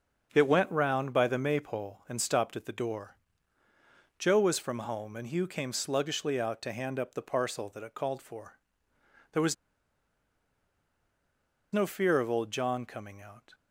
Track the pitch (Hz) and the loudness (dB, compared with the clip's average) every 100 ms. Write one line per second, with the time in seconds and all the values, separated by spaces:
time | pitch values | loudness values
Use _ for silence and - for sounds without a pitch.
0 | _ _ _ 151 139 156 190 160 143 131 | _ _ _ 4 8 6 4 2 2 2
1 | 139 127 123 127 139 147 147 107 101 101 | 2 4 4 2 0 0 -2 -8 -8 -12
2 | - 120 - 131 113 117 - 110 120 107 | -10 -6 0 2 0 -4 -10 -6 -4 -4
3 | 98 _ _ _ _ _ _ _ _ _ | -10 _ _ _ _ _ _ _ _ _
4 | _ _ 180 208 190 156 - 120 110 110 | _ _ 4 6 4 2 -4 -6 -6 -8
5 | 107 110 120 165 185 - 131 - - 139 | -8 -10 -4 -2 -2 -4 -6 -6 0 0
6 | 147 - 151 135 113 113 127 110 131 131 | 0 -4 -2 -2 -2 -4 -8 -6 -6 -4
7 | 123 - - 131 123 - 101 107 110 - | -6 -8 -2 -2 0 -4 -10 -12 -14 -6
8 | 139 131 - 113 104 _ _ _ _ _ | -6 -6 -10 -16 -16 _ _ _ _ _
9 | _ _ _ 160 160 - _ _ _ _ | _ _ _ 0 0 -2 _ _ _ _
10 | _ _ _ _ _ _ _ _ _ _ | _ _ _ _ _ _ _ _ _ _
11 | _ _ _ _ _ _ _ 208 190 - | _ _ _ _ _ _ _ 0 0 2
12 | 185 151 117 117 110 104 127 123 120 120 | 4 4 2 -2 -2 -2 -2 -2 -6 -14
13 | 101 101 101 107 _ _ _ | -14 -18 -20 -20 _ _ _